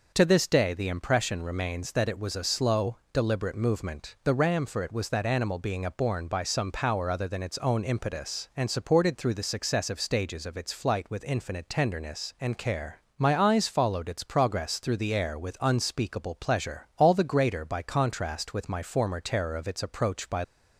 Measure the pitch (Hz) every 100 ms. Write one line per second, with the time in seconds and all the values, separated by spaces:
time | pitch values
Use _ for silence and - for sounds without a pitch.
0 | _ - 170 180 - 147 98 90 95 87
1 | - 127 - 90 85 90 90 87 87 -
2 | 110 95 101 95 - - 127 107 98 113
3 | _ 139 113 107 98 98 117 107 92 73
4 | - - - 131 160 170 131 107 87 113
5 | 104 110 107 127 110 90 104 92 92 -
6 | 127 92 85 92 90 - 95 - 131 104
7 | 90 92 95 95 90 - 135 117 101 117
8 | - 78 76 - - - 127 - - 160
9 | 175 123 127 104 98 110 - 113 - 95
10 | - 113 95 82 87 90 85 - 135 104
11 | - 104 139 127 - 90 - - 127 82
12 | 76 76 - _ 127 117 127 85 76 -
13 | _ _ 139 147 202 220 - - 120 92
14 | 85 87 - 143 123 95 80 - - 113
15 | 107 107 82 76 90 - 135 123 - -
16 | 107 101 90 82 - 113 78 73 - -
17 | 156 185 160 139 131 85 78 87 - 139
18 | 131 - 82 76 - 107 - 90 85 135
19 | 107 87 - 110 85 80 80 92 - -
20 | 110 90 - 92 90 _ _